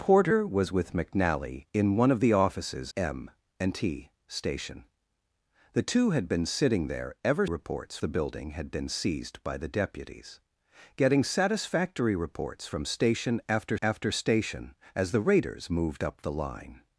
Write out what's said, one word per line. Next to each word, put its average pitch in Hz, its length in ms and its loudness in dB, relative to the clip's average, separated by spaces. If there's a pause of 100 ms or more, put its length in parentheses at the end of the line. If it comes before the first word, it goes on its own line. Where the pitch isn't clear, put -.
Porter 202 460 6
was 95 240 0
with 90 220 0
McNally 76 800 0
in 101 200 4
one 120 140 6
of 123 120 4
the 113 120 6
offices 92 640 0
M. 73 320 -4 (300)
And 95 160 0
T. 73 340 -4 (180)
station. - 580 -8 (880)
The 117 100 2
two 247 280 2
had 117 160 0
been 85 200 2
sitting 110 400 2
there 64 260 -6 (100)
ever 147 220 2
reports 76 520 -6
the 80 160 -4
building 71 380 -2
had 73 200 -8
been 69 200 -4
seized - 520 -4
by 69 140 -4
the 76 100 -6
deputies, - 720 -6 (580)
getting 135 280 4
satisfactory 180 880 0
reports 76 520 -6
from 76 200 -6
station 117 640 0
after 110 340 -2
after 107 300 0
station 85 640 -2 (220)
as 95 160 0
the 113 80 2
raiders 156 480 0
moved 82 340 0
up 76 200 -6
the 80 80 -4
line. 65 500 -8 (180)